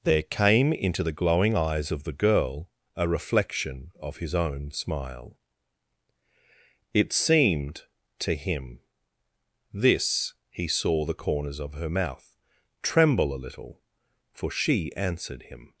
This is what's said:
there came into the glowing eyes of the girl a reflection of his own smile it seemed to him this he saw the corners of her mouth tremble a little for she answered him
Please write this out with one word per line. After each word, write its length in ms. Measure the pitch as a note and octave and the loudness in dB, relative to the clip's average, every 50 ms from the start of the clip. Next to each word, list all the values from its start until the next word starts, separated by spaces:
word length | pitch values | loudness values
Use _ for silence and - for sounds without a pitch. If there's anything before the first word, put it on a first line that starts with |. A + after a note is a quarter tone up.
| _ | _
there 200 | E2+ D#2 D#2 D#2+ | 2 2 2 0
came 500 | _ - - G#2 G2+ A2 A#2 C3+ D3 E3 | _ -2 2 4 6 6 6 6 4 2
into 300 | - - F#2 E2+ - D#2+ | 2 0 -2 0 0 -2
the 80 | D#2+ | -2
glowing 440 | D2+ - F2+ E2+ E2 F2 G2 A2 A2+ | 0 0 2 4 4 4 4 4 2
eyes 360 | F2+ D#2+ D#2+ D#2 D#2 D2+ - | 2 0 2 0 -2 -2 -2
of 120 | E2 C#2+ C#2 | -4 -4 -4
the 80 | D#2+ | -8
girl 580 | C#2+ - G#2 G#2+ A2 F#2 C#2+ C2 C2+ D2 F2 _ _ _ _ _ _ | -4 2 2 4 4 4 2 0 -4 -8 -10 _ _ _ _ _ _
a 120 | E2+ F2 | -2 0
reflection 840 | E2+ E2 D#2 - - A#2 A2 G2+ - - - - D#2 C2+ C2 C2+ D2 _ - | 0 0 -2 -2 2 2 2 2 2 -4 -6 -4 -4 -6 -10 -12 -16 _ -10
of 180 | D2 D2 - | -10 -8 -6
his 160 | - F2 D2 D#2+ | -6 -6 -2 0
own 380 | F2 E2+ D#2 C#2 C#2 C#2+ C#2+ | 0 0 0 -2 -4 -8 -8
smile 680 | - - - - E2 C#2+ C#2 C2 B1+ B1 A#1+ - - _ _ _ _ _ _ _ _ _ _ _ _ _ _ _ _ _ _ _ _ _ _ _ _ _ _ _ _ _ _ _ - | -8 -8 -4 -4 -4 -4 -4 -6 -10 -12 -14 -16 -18 _ _ _ _ _ _ _ _ _ _ _ _ _ _ _ _ _ _ _ _ _ _ _ _ _ _ _ _ _ _ _ 2
it 200 | G#2 G#2 - - | 2 2 4 0
seemed 720 | - - - D#3+ D#3+ C#3 G#2 E2 D2 C#2+ C#2+ D#2 - - _ _ _ _ _ _ _ | -2 2 4 4 6 6 4 2 0 -2 -4 -8 -12 -16 _ _ _ _ _ _ _
to 160 | - - E2+ | -2 -2 -2
him 440 | D2 - F#2+ E2 C#2 C2 B1 B1 B1+ _ _ _ _ _ _ _ _ _ _ _ _ _ _ _ _ _ _ - | -2 -2 -4 -4 -4 -4 -10 -14 -18 _ _ _ _ _ _ _ _ _ _ _ _ _ _ _ _ _ _ -6
this 600 | G2 A#2 C3 F#2 C#2+ - - - - - - _ _ _ _ | 2 4 4 4 4 0 -4 -4 -4 -4 -6 _ _ _ _
he 180 | _ - F2 | _ -6 -4
saw 380 | D#2+ - - - F#2 E2 D#2 D2+ | -2 -4 -2 0 0 0 2 0
the 80 | D#2 D#2 | -2 -4
corners 460 | - - F2+ D2+ D2 D2 D2 C#2+ C#2+ | -4 -2 -2 -2 -2 -2 -4 -6 -6
of 160 | D2 C#2+ C#2 | -8 -8 -6
her 140 | D2+ E2 D#2+ | -6 -4 -2
mouth 460 | E2+ F#2+ F#2 C#2+ C2 - _ _ _ _ _ _ _ _ _ _ _ _ | -2 -2 -2 -2 -6 -10 _ _ _ _ _ _ _ _ _ _ _ _
tremble 520 | - - - E3 D#3+ D#3 C3+ F#2 D#2 C#2 C2+ | -8 0 4 4 6 6 4 4 2 0 0
a 40 | |
little 420 | C2 B1+ B1 - - A#1+ A#1+ - _ _ _ _ _ _ _ _ _ _ _ _ | -6 -8 -10 -10 -12 -14 -14 -16 _ _ _ _ _ _ _ _ _ _ _ _
for 160 | - - D#2 | -6 -6 -6
she 400 | - - - - C#3+ G2+ D#2+ D2+ - | -4 -2 0 0 0 0 0 -4 -4
answered 480 | D#2 G2 F#2 F2 E2+ - - C2+ C2 - | -2 -2 -2 -2 -4 -8 -10 -12 -12 -12
him 260 | - C2+ A#1+ A1+ - _ _ | -16 -18 -18 -18 -20 _ _